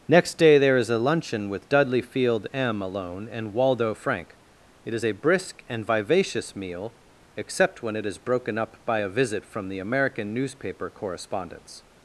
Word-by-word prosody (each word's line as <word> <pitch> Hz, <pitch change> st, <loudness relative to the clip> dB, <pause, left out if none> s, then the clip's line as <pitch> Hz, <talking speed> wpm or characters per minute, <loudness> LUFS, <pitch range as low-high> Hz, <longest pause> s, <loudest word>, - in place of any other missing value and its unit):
Next 175 Hz, +3 st, +6 dB
day 160 Hz, -3 st, +9 dB
there 135 Hz, -2 st, +6 dB
is 120 Hz, -2 st, +1 dB
a 120 Hz, -, +3 dB
luncheon 120 Hz, -5 st, 0 dB
with 95 Hz, -2 st, -8 dB
Dudley 135 Hz, -4 st, +4 dB
Field 120 Hz, -4 st, 0 dB
M 120 Hz, -6 st, -1 dB
alone 95 Hz, +2 st, -7 dB
and 110 Hz, -3 st, -8 dB
Waldo 120 Hz, -3 st, +2 dB
Frank. -, -, -4 dB, 0.5 s
It 110 Hz, -, -7 dB
is 115 Hz, 0 st, -2 dB
a 110 Hz, -, +2 dB
brisk 180 Hz, -, 0 dB
and 115 Hz, -4 st, -6 dB
vivacious 115 Hz, -, +1 dB
meal 90 Hz, -3 st, -9 dB, 0.4 s
except -, -, 0 dB
when 110 Hz, -2 st, -4 dB
it 110 Hz, -1 st, -5 dB
is 95 Hz, -6 st, -5 dB
broken 120 Hz, +2 st, -2 dB
up 110 Hz, 0 st, -4 dB
by 115 Hz, -2 st, +1 dB
a 100 Hz, -2 st, -2 dB
visit 130 Hz, +6 st, -1 dB
from 105 Hz, -4 st, -8 dB
the 95 Hz, 0 st, -7 dB
American 115 Hz, -1 st, -1 dB
newspaper 135 Hz, +2 st, -6 dB
correspondents. -, -, -9 dB
115 Hz, 175 wpm, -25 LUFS, 105-135 Hz, 0.5 s, day